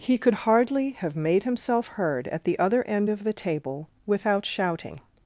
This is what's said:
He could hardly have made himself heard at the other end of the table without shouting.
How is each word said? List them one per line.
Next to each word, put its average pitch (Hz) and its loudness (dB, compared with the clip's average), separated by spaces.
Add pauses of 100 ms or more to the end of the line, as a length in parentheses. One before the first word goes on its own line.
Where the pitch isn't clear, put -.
He 254 2
could 233 4
hardly 247 2
have 160 -4
made 160 2
himself 240 -2
heard 143 -2
at - -6
the 175 2
other 202 2
end 208 0
of 208 -4
the 214 0
table 151 -4 (160)
without 202 0
shouting. 170 -4 (240)